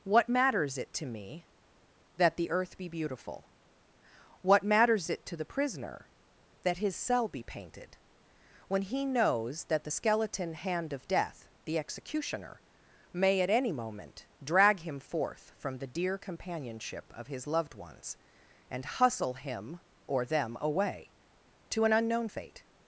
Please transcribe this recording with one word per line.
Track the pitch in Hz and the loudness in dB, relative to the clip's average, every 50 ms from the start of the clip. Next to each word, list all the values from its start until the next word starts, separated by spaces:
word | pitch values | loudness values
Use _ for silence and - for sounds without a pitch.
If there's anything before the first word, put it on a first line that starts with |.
| _ | _
What | 190 202 233 226 | 6 4 4 6
matters | - 240 247 262 269 233 196 151 139 131 135 | 6 2 4 4 4 4 2 0 0 -2 -6
it | 117 - - | -8 -6 -6
to | - 156 | -6 -6
me | 131 117 107 98 95 131 175 - _ _ _ _ _ _ _ _ _ _ _ _ _ _ | -6 -6 -8 -8 -10 -12 -14 -16 _ _ _ _ _ _ _ _ _ _ _ _ _ _
that | - 180 165 - | 4 4 4 4
the | - 170 156 | 2 -2 0
earth | 165 185 185 - - | 2 0 0 -2 -8
be | - 185 170 | -10 -10 -6
beautiful? | 165 165 156 151 131 - - - 73 - - - _ _ _ _ _ _ _ _ _ _ _ - - - - - - - | -4 -4 -4 -4 -4 -8 -8 -10 -10 -10 -14 -20 _ _ _ _ _ _ _ _ _ _ _ -20 -20 -20 -20 -20 -20 -4
What | - 185 196 202 185 | 6 6 6 6 8
matters | 208 214 214 233 240 226 202 160 175 | 6 6 6 8 6 6 2 2 -2
it | 170 - _ | -4 -4 _
to | - 170 | -10 -6
the | 151 156 | -6 -6
prisoner | - - 269 285 277 196 143 117 78 60 - - - _ _ _ _ _ _ _ _ _ _ - | -4 0 -2 -2 0 -2 -6 -8 -8 -10 -12 -16 -20 _ _ _ _ _ _ _ _ _ _ -2
that | 180 175 170 | -2 0 2
his | 208 196 180 | 0 -2 0
cell | - - - 247 247 233 | -2 0 2 2 2 2
be | 196 - 127 113 | 0 -4 -8 -8
painted, | - - 110 92 82 - - - - - - _ _ _ _ _ _ _ - - - - - - | -8 -10 -10 -10 -10 -14 -16 -16 -16 -20 -20 _ _ _ _ _ _ _ -20 -20 -20 -20 -20 -6
when | - 190 196 | -2 -2 -2
he | 196 185 233 269 277 | 0 0 -2 -2 -2
knows | 269 262 247 214 165 131 113 113 120 147 - - | 0 2 4 4 4 4 2 0 -4 -6 -8 -2
that | - 160 151 - | 0 0 0 0
the | - | -4
skeleton | - - - 220 214 220 220 214 - - 180 165 | -8 -2 2 2 2 2 2 -2 -2 -4 -4 -4
hand | 160 156 - 196 180 175 170 151 | -6 -6 -4 -2 -2 -2 -2 -4
of | 147 131 - - | -6 -8 -2 0
Death, | 190 170 113 82 - - - - _ _ _ | 2 2 2 0 -4 -16 -20 -20 _ _ _
the | 156 160 | -2 -2
executioner, | 156 147 - - - - - - 311 285 - - 104 92 71 - - _ _ _ _ _ _ - - - _ | -2 -2 -4 -10 -12 -10 -6 -6 -4 -4 -4 -6 -8 -8 -12 -16 -18 _ _ _ _ _ _ -20 -20 -20 _
may | - 175 190 190 196 190 | 0 2 4 4 4 4
at | 180 180 | 2 2
any | 208 247 277 233 | 2 2 2 0
moment | 160 127 113 113 104 101 82 73 - - - _ _ _ | -2 -2 -6 -6 -8 -10 -14 -14 -16 -20 -20 _ _ _
drag | 139 131 160 185 196 208 208 175 | -6 2 4 6 6 6 6 2
him | 160 170 143 139 | -4 -8 -8 -8
forth | - - - 160 135 80 - - - - - | -8 -4 -2 -2 -2 -2 -4 -10 -18 -20 -20
from | - - 139 131 123 | -8 -6 -6 -6 -6
the | 135 | -10
dear | 127 123 170 180 185 190 | -8 -4 -2 -2 -2 -2
companionship | 190 - - 175 165 - 185 175 160 139 120 113 113 - - - 85 - - - | -4 -6 -10 -10 -8 -8 -8 -6 -6 -6 -6 -8 -8 -10 -10 -10 -10 -12 -12 -14
of | - 117 127 | -12 -10 -8
his | 147 127 123 | -8 -8 -4
loved | 147 156 165 160 147 - | 0 0 0 0 -2 -10
ones, | 104 90 82 64 - - - - - _ _ _ - - _ - - _ - | -14 -14 -14 -14 -14 -14 -14 -14 -14 _ _ _ -20 -20 _ -20 -20 _ -8
and | 127 127 131 | -8 -8 -6
hustle | - - - 254 247 - - 180 131 127 | -8 2 4 4 4 4 0 -4 -4 -4
him | 131 135 143 123 101 101 120 170 175 _ _ _ _ _ | -6 -8 -8 -6 -6 -6 -8 -12 -12 _ _ _ _ _
or | - 139 127 123 | -2 0 0 0
them | 120 151 151 127 113 117 - | 2 0 0 0 -2 -4 -4
away | - 156 147 175 202 185 110 85 85 - _ _ _ _ _ _ _ _ _ _ _ _ | -2 0 0 0 0 0 -2 -8 -12 -18 _ _ _ _ _ _ _ _ _ _ _ _
to | - 220 220 | 0 2 4
an | 220 220 | 4 4
unknown | 226 233 226 233 233 233 | 4 4 2 0 0 -2
fate | 214 - - 87 71 _ - - _ _ _ _ | -4 -6 -8 -10 -10 _ -20 -20 _ _ _ _